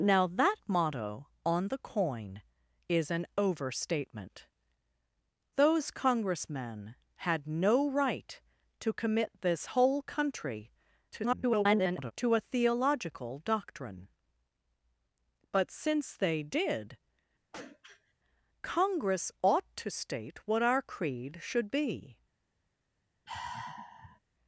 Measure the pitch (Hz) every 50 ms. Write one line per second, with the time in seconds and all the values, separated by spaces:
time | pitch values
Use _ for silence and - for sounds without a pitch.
0 | 190 202 196 190 185 175 175 202 277 381 440 - _ - 190 175 165 156 139 127
1 | 107 104 107 113 147 _ _ _ _ 165 170 175 190 196 269 269 - - - 220
2 | 185 151 127 113 107 98 95 104 - _ _ _ _ _ _ _ _ - 175 165
3 | 156 - 170 165 175 - _ - 208 196 175 - 143 131 - - - - 170 147
4 | 143 _ - 107 95 90 _ - - _ _ _ _ _ _ _ _ _ _ _
5 | _ _ _ _ _ _ _ _ _ _ _ - 285 311 330 330 277 - - -
6 | - 262 247 233 214 196 175 - - - 151 135 123 120 113 104 101 107 123 _
7 | _ _ _ - - 180 165 156 139 151 156 165 180 202 233 269 294 294 262 285
8 | 285 254 180 107 - - - - _ _ _ _ _ _ _ _ - 226 214 -
9 | - 220 214 220 226 - _ _ - 180 170 - - - - 262 247 262 269 285
10 | - - - - 294 294 - - - 143 113 107 107 - _ _ _ _ _ _
11 | _ _ - - 202 240 247 - - 247 226 208 202 202 214 214 190 180 180 -
12 | 131 117 _ - - 240 226 220 - _ - 247 240 233 233 240 247 277 294 254
13 | - - - - 127 117 131 143 - 220 220 214 - - _ - 139 110 95 90
14 | 95 - _ _ _ _ _ _ _ _ _ _ _ _ _ _ _ _ _ _
15 | _ _ _ _ _ _ _ _ _ _ - 196 185 - - - - 302 302 302
16 | 277 - - - - 165 165 156 147 147 - 302 392 - 147 113 107 101 - _
17 | _ _ _ _ _ _ _ _ _ _ - - - - - _ _ - - _
18 | _ _ _ _ _ _ _ _ _ _ _ _ - - - 320 370 403 392 320
19 | 226 190 190 185 - - - _ - 190 240 370 - _ _ - - 208 - -
20 | - - 156 120 107 127 - - _ - 214 226 233 240 254 269 - - - -
21 | - 147 127 120 123 139 160 170 - - - 240 220 202 - 294 302 254 156 104
22 | 92 131 120 _ _ _ _ _ _ _ _ _ _ _ _ _ _ _ _ _
23 | _ _ _ _ _ - - - - - - - - - - - 932 - - -
24 | - - - _ _ _ _ _ _